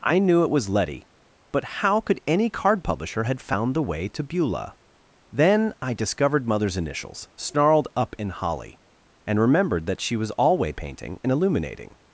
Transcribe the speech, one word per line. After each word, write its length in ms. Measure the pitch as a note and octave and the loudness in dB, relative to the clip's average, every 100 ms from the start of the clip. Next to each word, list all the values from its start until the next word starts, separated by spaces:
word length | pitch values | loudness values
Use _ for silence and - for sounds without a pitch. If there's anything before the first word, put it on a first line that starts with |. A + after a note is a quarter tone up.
I 160 | A2+ E3+ | 2 2
knew 240 | G3 E3+ | 4 4
it 80 | E3 | 4
was 200 | D3 G2+ | 0 2
Letty, 360 | G2+ E2 C2+ - _ _ _ _ | 0 0 -4 -14 _ _ _ _
but 120 | C#3 | -4
how 360 | - - G3+ G#3+ | -4 -2 0 0
could 220 | - G3 - | 0 -2 0
any 220 | E3+ A3+ | 0 0
card 360 | - G3 G#3+ | 0 2 2
publisher 400 | - D2 D#2+ A2 | 0 -4 -4 -4
had 180 | A2+ C3 | -2 -4
found 320 | - G2 A#2+ | -2 -2 0
the 80 | C#3+ | 0
way 260 | A#2+ D#2 F#2+ | -2 -2 -4
to 140 | - | -6
Beulah? 520 | C#3+ F3 C#3+ D2 - - _ _ _ _ _ | -4 -2 -2 -2 -8 -16 _ _ _ _ _
Then 420 | A2+ E3 G#3+ A3 - | 2 4 4 2 -2
I 120 | B2+ | -6
discovered 540 | A#2 G#2+ - C#3+ D3 A#2 | -2 -4 0 2 2 0
mother's 300 | G#2+ G#2 F2+ | 0 0 0
initials 500 | D#2+ C2+ - - - - | -4 -6 -12 -16 -18 -12
snarled 520 | - D3 D3 D#3 C#3 - | -4 2 4 4 2 -4
up 200 | A#2 - | -4 -4
in 120 | G#2 | -8
holly, 500 | - F2+ D2 A1 - _ _ _ _ - | -4 -4 -4 -8 -18 _ _ _ _ -2
and 140 | G#2+ | 2
remembered 460 | A#2 D#3 F#3+ F2+ D#2+ | 4 4 2 0 -2
that 140 | F#2 | -4
she 160 | - A2+ | -4 -2
was 160 | G#2+ | -2
alway 400 | - C#3+ F3+ E2+ | 0 2 2 -2
painting 480 | D2 D2 C2 A#1+ F2+ | -4 -10 -10 -12 -6
and 100 | B2+ | -2
illuminating." 640 | C3+ F#3+ B2+ D2 - A1 - _ | 0 2 0 -2 -8 -16 -20 _